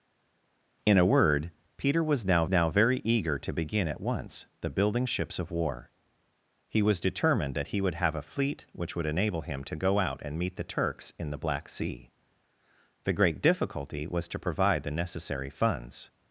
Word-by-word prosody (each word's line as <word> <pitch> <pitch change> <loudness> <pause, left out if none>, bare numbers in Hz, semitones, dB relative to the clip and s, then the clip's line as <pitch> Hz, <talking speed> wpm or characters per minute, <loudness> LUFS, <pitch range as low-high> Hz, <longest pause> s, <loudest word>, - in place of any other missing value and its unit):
In 105 -2 +7
a 90 - +7
word, 75 -2 +4 0.3
Peter 150 +4 +2
was 145 -8 +1
now 85 -3 +4
now 85 -3 +4
very 115 +10 +4
eager 105 -11 +2
to - - -5
begin 85 +3 -1
at 75 - -4
once - - -2 0.2
the - - -2
building 105 +6 +1
ships 125 - -1
of 90 0 -5
war. 80 -8 -3 0.8
He 110 - +2
was 105 -4 +3
determined 70 -2 +1
that 70 0 -3
he 100 - -1
would 90 -4 0
have 85 -2 +1
a 75 - -3
fleet 140 - -3
which 85 0 -6
would 85 -2 -2
enable 85 +2 0
him 70 -3 -6
to - - -6
go 95 +4 +2
out 75 -9 -1
and 75 +1 -6
meet 90 +1 -3
the - - -4
Turks - - -2
in 80 -4 -5
the 75 - -5
Black 75 -2 -3
Sea. - - -5 0.9
The - - +2
great - - +2
difficulty 75 +1 +1
was 85 -1 -3
to - - -5
provide 75 - +1
the 75 - -4
necessary 75 -5 -3
funds. 75 - -2
85 Hz, 190 wpm, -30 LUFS, 75-100 Hz, 0.9 s, In